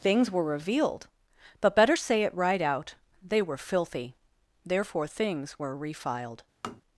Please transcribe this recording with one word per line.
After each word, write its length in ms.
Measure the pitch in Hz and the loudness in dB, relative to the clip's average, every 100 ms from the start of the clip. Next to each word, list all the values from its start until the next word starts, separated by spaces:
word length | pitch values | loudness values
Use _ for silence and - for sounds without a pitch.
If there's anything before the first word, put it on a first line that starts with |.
"Things 300 | 196 214 233 | 4 4 4
were 120 | 180 | 2
revealed, 680 | 156 147 160 262 294 - - _ _ _ - _ | 0 -2 -2 0 0 -2 -14 _ _ _ -20 _
but 180 | 202 214 | 4 6
better 220 | 226 330 | 6 4
say 260 | - 220 | 2 0
it 120 | 208 175 | 0 0
right 260 | 180 190 | 0 2
out, 320 | 151 135 151 - _ _ | 0 -2 -6 -20 _ _
they 220 | 185 214 | -2 -2
were 160 | 180 135 | 0 -6
filthy, 580 | - 185 165 139 120 - _ _ _ _ | -2 -2 0 -6 -8 -12 _ _ _ _
therefore, 440 | 170 185 208 165 151 | -2 -2 0 -4 -4
things 520 | - 214 160 143 - | -2 -2 -2 -8 -8
were 160 | 143 | -8
refiled." 680 | 139 151 156 139 120 120 117 _ _ - - _ | -6 -8 -6 -6 -4 -6 -12 _ _ -14 -14 _